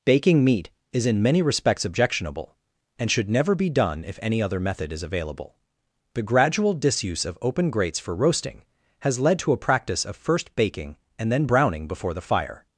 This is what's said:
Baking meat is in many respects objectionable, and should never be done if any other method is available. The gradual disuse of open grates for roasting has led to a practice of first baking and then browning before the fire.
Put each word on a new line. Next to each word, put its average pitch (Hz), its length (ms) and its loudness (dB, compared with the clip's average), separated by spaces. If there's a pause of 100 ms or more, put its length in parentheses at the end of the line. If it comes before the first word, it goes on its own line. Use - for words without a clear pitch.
Baking 139 400 6
meat 120 280 2 (200)
is 120 140 -2
in 110 160 2
many 147 220 4
respects 131 420 0
objectionable, 82 680 -2 (420)
and 117 140 -2
should 104 180 -2
never 143 240 2
be 190 160 0
done 90 340 0
if 98 160 -10
any 110 220 -2
other 95 180 -2
method 92 320 -4
is 80 120 -8
available. 78 540 -8 (580)
The 117 80 -4
gradual 147 500 2
disuse 123 500 -2
of 87 160 -6
open 160 300 -2
grates 101 300 -2
for 90 160 -6
roasting 120 480 -2 (380)
has 127 180 -2
led 160 200 2
to - 120 -2
a 120 60 2
practice - 460 -2
of 101 120 -8
first - 400 -4
baking 87 420 -4 (220)
and 113 120 -2
then 143 140 0
browning 117 420 2
before 85 280 -6
the 85 80 -6
fire. 76 440 -2 (140)